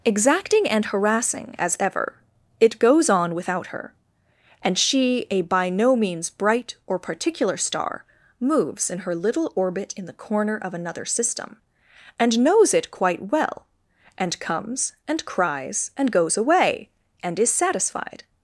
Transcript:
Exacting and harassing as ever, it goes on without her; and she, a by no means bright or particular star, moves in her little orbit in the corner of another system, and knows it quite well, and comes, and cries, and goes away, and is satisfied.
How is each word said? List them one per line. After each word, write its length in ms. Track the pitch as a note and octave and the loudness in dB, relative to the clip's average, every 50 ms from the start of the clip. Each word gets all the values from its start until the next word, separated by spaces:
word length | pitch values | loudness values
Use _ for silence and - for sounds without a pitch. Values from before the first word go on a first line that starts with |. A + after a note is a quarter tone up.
| _ | _
Exacting 640 | A#3 G3+ G#3 G3+ C4 D4+ F#4 - - G#4+ A4 G4+ | 0 0 2 2 2 2 2 0 2 2 2 2
and 180 | - G#3+ G#3+ G#3+ | 2 0 -2 -2
harassing 680 | - - G3 G3+ G#3+ A3 A3+ B3 - - - - - - - | -2 -2 0 0 0 0 0 -2 -2 -4 -6 -10 -14 -6 -6
as 180 | F3 F3 - - | -4 -4 -2 -2
ever, 360 | G3 F#3 - - - - - _ _ _ _ _ _ _ _ _ | -2 -2 -2 -4 -6 -6 -6 _ _ _ _ _ _ _ _ _
it 220 | A3+ A3+ A3+ - | 2 2 4 4
goes 300 | - A3+ C#4+ E4 D#4+ - | 4 6 6 6 4 4
on 240 | G3+ F3+ F3 E3+ E3 | 2 2 2 -2 -4
without 320 | E3+ F#3 - F3+ F3+ - | -4 -4 -4 -4 -4 -6
her; 280 | - - - - - _ _ _ _ _ _ _ _ _ _ _ _ _ _ | -8 -12 -12 -12 -14 _ _ _ _ _ _ _ _ _ _ _ _ _ _
and 160 | - F#3+ F#3 - | -2 -2 0 0
she, 480 | - - - C4+ C4 B3 B3 B3 - _ | 0 2 2 2 2 2 0 0 -2 _
a 120 | G3 F#3+ | -2 -2
by 260 | F3 E3 F#3 F#3 F#3 F#3 | 0 0 0 0 0 0
no 260 | F3+ F#3+ A3+ B3+ C4 | 0 2 4 4 4
means 360 | A#3 A3 F#3 F3 E3 E3 - | 4 2 0 -2 -6 -8 -10
bright 460 | _ - G3 G#3 A3+ B3 A#3+ - - _ _ | _ -2 0 0 0 0 -2 -8 -18 _ _
or 120 | - F#3+ F3+ | -4 -4 -4
particular 600 | - - - - - E4+ E4 - C4+ G3 D#3+ F#3 | -4 -8 -8 -4 -4 -6 -2 0 -2 -2 0 -2
star, 480 | - - - D#3 D#3 - - - - _ _ _ _ _ _ _ | -4 -4 -4 -4 -4 -4 -6 -8 -12 _ _ _ _ _ _ _
moves 500 | A#3+ C4 D#4+ C4+ E3+ C3+ - - - - | -2 0 2 2 0 0 -4 -6 -6 -6
in 100 | F3+ F3 | -6 -6
her 140 | - F#3 F3 | -4 -4 -4
little 380 | E3+ E3+ G#3+ A#3+ D#4+ D#4+ - _ | -2 -2 -2 0 0 -4 -2 _
orbit 360 | F#3+ F#3 F#3 F3 F#3+ G3+ - - - | -2 -2 -2 -2 -6 -8 -8 -10 -12
in 80 | F#3 | -12
the 80 | E3 - | -12 -14
corner 420 | - - - G#3+ G#3 G#3 G#3+ G#3+ | -18 -8 -2 -2 0 0 0 -2
of 160 | - - F#3 | -4 -6 -8
another 320 | F3+ E3+ F3 E3+ E3 B2+ - | -8 -8 -8 -8 -8 -8 -8
system, 540 | - - A#3 A#3+ - - - - - - _ _ _ _ _ _ _ _ - - - _ - | -6 -4 -2 -2 -4 -4 -6 -10 -12 -16 _ _ _ _ _ _ _ _ -20 -20 -20 _ 2
and 220 | A#3 A#3+ A3+ A#3 | 2 2 4 4
knows 320 | B3 D4+ F#4+ A4+ G#4 - | 4 6 6 6 6 6
it 180 | - E3 - - | 4 0 0 -2
quite 340 | - - G3 F3+ F3 - - | -4 0 0 0 0 -2 -4
well, 420 | G3 - G#3+ F#3 - - - _ _ _ _ _ _ _ _ _ - _ - | -2 0 0 0 -2 -4 -10 _ _ _ _ _ _ _ _ _ -20 _ -6
and 220 | F#3+ F3+ - - | -4 -4 -4 -6
comes, 540 | - - E3 D#3+ G3+ A3 B3+ C4 - - _ _ _ | -4 -4 -4 -4 -4 -6 -6 -6 -6 -6 _ _ _
and 200 | - D4+ D#4+ - | -4 -4 -4 -4
cries, 640 | - - - F3+ E3 C#3+ C#3 C3 - G#3 - - - _ - | -4 0 0 2 2 0 -4 -6 -6 -6 -6 -6 -6 _ -2
and 140 | C#4 B3+ | -2 2
goes 260 | - F#3 E3 D#3+ - - | 4 2 2 2 0 0
away, 500 | A3+ C4+ E4+ F#4 B3 D#3+ - - - _ _ _ _ _ _ _ | 2 4 4 6 4 2 2 -2 -8 _ _ _ _ _ _ _
and 160 | - F3 E3+ F3 | -8 -6 0 0
is 120 | A3+ B3 | 0 2
satisfied. 760 | - - F4 F#4 F4+ F#3 - - - - - - - - - _ _ _ | 2 0 0 0 0 -2 -2 -2 -4 -6 -8 -8 -12 -18 -20 _ _ _